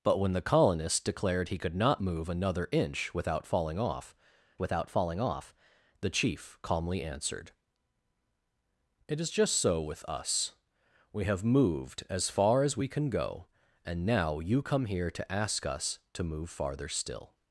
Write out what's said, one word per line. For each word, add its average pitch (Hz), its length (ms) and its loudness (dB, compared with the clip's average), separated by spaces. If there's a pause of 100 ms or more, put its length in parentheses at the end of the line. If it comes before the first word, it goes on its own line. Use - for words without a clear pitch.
But 92 160 4
when 95 140 4
the 90 80 0
colonist 92 640 4
declared 92 440 0
he 95 80 -4
could 85 180 -4
not 117 260 2
move 82 260 -2
another 87 440 -2
inch 80 420 -2
without 82 320 -2
falling 80 320 0
off 95 380 -4 (440)
without 90 300 0
falling 87 300 0
off, 82 360 -4 (460)
the - 80 -2
chief - 520 -2
calmly 85 420 0
answered: - 480 -8 (1600)
"It 151 140 -2
is 165 100 -4
just 214 240 2
so 85 260 2
with 76 240 -6
us. - 480 -4 (600)
We 107 120 -2
have 101 180 0
moved 107 640 2
as 92 200 -2
far 113 340 4
as 143 120 0
we 135 120 0
can 147 220 -2
go, 64 380 -4 (380)
and 87 200 -2
now 85 340 2
you 101 220 2
come 135 260 0
here 87 240 0
to - 200 -8
ask 104 340 -2
us - 340 -4 (140)
to 95 100 -4
move 80 260 -4
farther 71 400 -6
still." - 480 -8 (140)